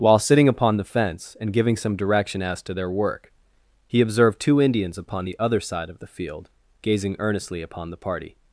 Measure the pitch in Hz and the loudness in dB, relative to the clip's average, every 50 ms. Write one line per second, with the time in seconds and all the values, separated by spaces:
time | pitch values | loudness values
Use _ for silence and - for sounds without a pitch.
0 | 117 110 110 110 - - 147 147 147 135 120 - 127 113 107 101 95 - - 120 | 8 6 6 6 6 4 6 6 6 4 4 4 2 2 2 0 -2 -2 0 0
1 | 110 92 82 90 - - - - 110 107 101 117 113 117 113 104 - 110 101 95 | 0 0 -2 -8 -14 -20 -12 -8 -6 -2 0 2 2 2 0 0 -2 -4 -4 -2
2 | 101 98 104 104 98 - - 98 92 92 90 - - - 92 92 92 90 92 101 | 0 0 0 0 0 -2 -6 -6 -6 -6 -6 -8 -8 -8 -8 -6 -6 -4 -2 -2
3 | 104 95 - - - _ _ _ _ _ _ _ _ _ _ _ _ _ - 120 | -2 -2 -4 -6 -14 _ _ _ _ _ _ _ _ _ _ _ _ _ 2 2
4 | 120 110 104 113 120 113 101 _ - 147 147 143 139 139 117 110 98 90 85 - | 2 2 4 4 4 4 4 _ 0 2 4 4 4 2 2 0 -2 -4 -8 -12
5 | 85 - - 95 92 92 87 - 113 113 117 101 - - 92 85 82 82 85 _ | -12 -8 -8 -6 -6 -6 -6 -4 -2 -2 0 -2 -2 -4 -8 -8 -8 -10 -12 _
6 | - - - - 90 73 73 82 87 _ _ _ _ _ _ _ - 110 107 101 | -18 -18 -12 -10 -10 -10 -10 -14 -16 _ _ _ _ _ _ _ -2 0 0 0
7 | 95 98 92 - 104 107 104 95 - - 90 85 82 - - 95 85 85 85 _ | 0 -4 -4 -2 -2 -2 -2 -2 -4 -6 -8 -8 -8 -10 -12 -12 -12 -12 -12 _
8 | - 98 90 80 71 - _ _ _ _ | -6 -6 -6 -6 -8 -14 _ _ _ _